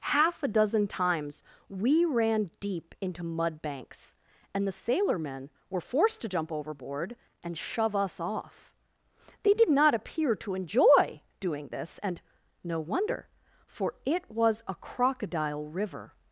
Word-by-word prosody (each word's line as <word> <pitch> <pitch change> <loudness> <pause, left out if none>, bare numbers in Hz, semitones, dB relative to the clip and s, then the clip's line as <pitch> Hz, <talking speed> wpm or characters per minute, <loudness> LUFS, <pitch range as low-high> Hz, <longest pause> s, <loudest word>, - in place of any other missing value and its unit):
Half 315 +2 +3
a - - +3
dozen 215 -1 +3
times 170 -6 -1 0.3
we 255 - +3
ran 225 - +2
deep 180 -5 -5
into 180 -2 -4
mud 165 -1 -2
banks, 140 -4 -6 0.4
and 200 0 0
the - - 0
sailormen 165 - 0 0.2
were 185 -2 -2
forced 395 - +2
to 225 - -4
jump 165 -4 -2
overboard 150 - -5 0.3
and 170 -1 -6
shove 220 +6 -1
us 200 -3 0
off. 195 +6 -6 0.7
They 405 -1 +7
did 455 -2 +5
not 300 0 +7
appear 230 +2 0
to 200 -2 -5
enjoy 190 - +5 0.2
doing 150 -7 -3
this, 165 - -4
and 185 -4 -3 0.4
no 165 -2 -2
wonder, 380 - -2 0.4
for - - -4
it 345 +6 +1
was 225 0 +2
a 190 - -4
crocodile 175 - -1
river. 185 +7 -6
195 Hz, 145 wpm, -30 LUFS, 165-240 Hz, 0.7 s, They